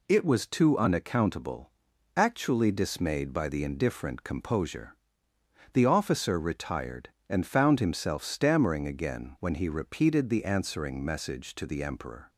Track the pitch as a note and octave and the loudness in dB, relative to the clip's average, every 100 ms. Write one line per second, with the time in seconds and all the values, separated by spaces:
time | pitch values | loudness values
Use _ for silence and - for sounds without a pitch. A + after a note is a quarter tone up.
0 | - G#3 F#3 A#2 - - D#3+ C#3 G#2 F2 | 4 2 4 2 0 4 4 6 2 2
1 | - B2 G#2 D2+ B1+ A#1+ - _ _ _ | 0 2 2 0 -8 -10 -12 _ _ _
2 | _ - A3+ - - A#2+ A2 G2 F#2 - | _ 2 2 0 0 2 2 2 -2 0
3 | E2+ D2 C#2 C2 D2+ C#2+ C#2+ C#2 B2 - | 0 0 -2 -2 -2 -2 -4 0 -2 0
4 | C#2+ B1 - C2 - A2 D#2+ B1+ A1+ _ | -8 -8 -6 -8 -2 -2 -2 -6 -14 _
5 | _ _ _ _ _ _ - B2+ B2 F#3 | _ _ _ _ _ _ -2 4 4 4
6 | - D#3+ - F2 D#2+ - - E2 B1 B1 | 2 -2 0 0 -2 -4 -4 -4 -4 -10
7 | - _ _ F#2+ F2 C3+ C#3+ C#3 F#2+ D2+ | -16 _ _ -2 2 2 4 4 2 0
8 | - D2 - - C#3+ D#3+ G#2 D2+ C#2+ C2+ | -4 -4 -6 0 2 4 2 0 -4 -4
9 | D#2 A#1+ B1 C#2 F2+ D#2 F2 D#2 - - | -6 -6 -10 -6 -4 -2 -2 -4 -8 2
10 | D#3 D3+ B2 A2 F#2 G2 - F2+ D2 C2 | 2 2 0 -2 0 -2 -2 -6 -6 -4
11 | C#2+ D2 - C2 - - - D2 C#2+ C2 | -4 -4 -6 -8 -10 -10 -6 -4 -4 -6
12 | B1 A#1+ - | -10 -14 -18